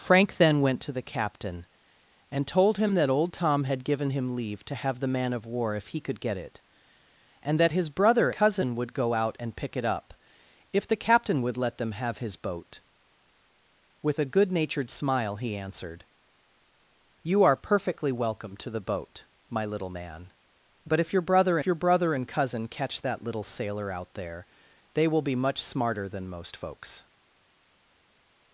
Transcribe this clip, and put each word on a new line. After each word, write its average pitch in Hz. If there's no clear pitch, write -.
Frank 185
then 151
went 131
to -
the 127
captain, 104
and 139
told 196
him 208
that 147
old 156
Tom 147
had 131
given 143
him 127
leave 107
to -
have 131
the 131
man 127
of 117
war 117
if 104
he 156
could 127
get 107
it; 82
and 151
that 165
his 160
brother 202
cousin 185
would 120
go 117
out 113
and 117
pick -
it 123
up, 107
if 196
the 220
captain 214
would 120
let 123
them 113
have 117
his 107
boat. 90
With 147
a 139
good 190
natured 151
smile, 127
he 107
answered, 95
"You 196
are 139
perfectly 175
welcome 110
to -
the 110
boat, 95
my 110
little 101
man; 87
but 156
if 160
your 190
brother 180
your 180
brother 175
and 127
cousin 120
catch -
that 120
little 110
sailor 104
out 90
there, 87
they 160
will 156
be 139
much 131
smarter 113
than 92
most 87
folks." -